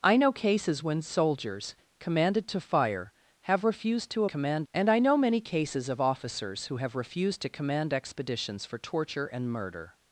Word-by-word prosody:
I 195 Hz, +6 st, +8 dB
know 275 Hz, +1 st, +7 dB
cases 200 Hz, -, +1 dB
when 160 Hz, 0 st, 0 dB
soldiers, 150 Hz, -, -1 dB, 0.2 s
commanded 180 Hz, +5 st, +2 dB
to 195 Hz, -, -2 dB
fire, 105 Hz, -, 0 dB, 0.3 s
have 195 Hz, +1 st, +2 dB
refused 225 Hz, +1 st, 0 dB
to 220 Hz, -2 st, +2 dB
command, 150 Hz, -4 st, -1 dB
and 190 Hz, +6 st, +3 dB
I 220 Hz, +1 st, +7 dB
know 275 Hz, +3 st, +6 dB
many 235 Hz, -4 st, +4 dB
cases 150 Hz, -, -2 dB
of 130 Hz, -, -3 dB
officers 120 Hz, -7 st, -2 dB
who 135 Hz, -, -5 dB
have 130 Hz, -2 st, -4 dB
refused 175 Hz, +10 st, -2 dB
to -, -, -3 dB
command 150 Hz, 0 st, -2 dB
expeditions 120 Hz, -6 st, -4 dB
for 120 Hz, -, -9 dB
torture 155 Hz, -2 st, -3 dB
and 125 Hz, -2 st, -5 dB
murder. 90 Hz, -8 st, -7 dB
150 Hz, 170 wpm, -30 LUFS, 125-195 Hz, 0.3 s, I